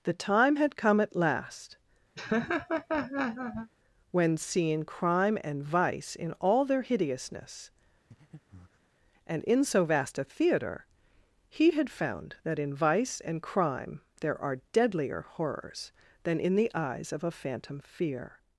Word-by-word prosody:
The 175 - 0
time 225 - +5
had 295 -1 +2
come 210 -1 +5
at 205 -3 -2
last, 165 -3 -1 2.3
when, 165 -3 +3
seeing 160 -2 0
crime 185 +6 +1
and 145 -2 -6
vice 175 +3 0
in 165 -1 -7
all 225 +9 +3
their 265 -2 +1
hideousness, 180 - -4 1.6
and 160 -2 -4
in 255 +6 +4
so 195 -8 +4
vast 155 -4 +1
a 135 - -1
theatre, 320 - 0 0.6
he 325 +2 +6
had 300 -5 0
found 160 -8 -6
that 160 -2 -2
in 145 -1 -3
vice 165 - +2
and 160 0 -6
crime - - -2 0.2
there - - -2
are 130 -2 -4
deadlier 210 - +2
horrors - - -7 0.3
than 165 -1 0
in 180 +4 +1
the 220 +3 +4
eyes 165 +1 -4
of 155 +1 -6
a 170 - -1
phantom 140 0 -8
fear. 140 -5 -6
175 Hz, 130 wpm, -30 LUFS, 155-215 Hz, 2.3 s, he